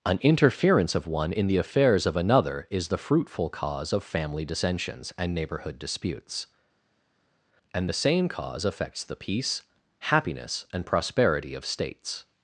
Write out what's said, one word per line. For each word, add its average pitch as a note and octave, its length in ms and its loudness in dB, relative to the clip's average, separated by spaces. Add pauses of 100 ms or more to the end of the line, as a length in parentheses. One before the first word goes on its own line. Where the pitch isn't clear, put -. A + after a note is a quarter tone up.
An F#2+ 200 2
interference D3 720 6
of D#2+ 100 0
one D#2 260 0
in G2 180 0
the F#2+ 80 4
affairs A2 500 4
of D#2+ 80 0
another F#2 560 2
is F#2 160 -2
the F#2+ 100 -2
fruitful A2+ 520 0
cause D2 440 -4
of G#2 120 -2
family D#2 400 -4
dissensions E2 760 -4
and F2 160 -2
neighborhood D#2 420 -6
disputes, - 720 -8 (1300)
and F#2 160 0
the E2 60 -2
same F3 340 2
cause C2+ 380 -6
affects - 360 -4
the - 140 -10
peace, - 460 -4 (380)
happiness, D2 720 -2
and F2+ 120 -4
prosperity D#2 680 0
of C2 100 -10
states. - 600 -8 (180)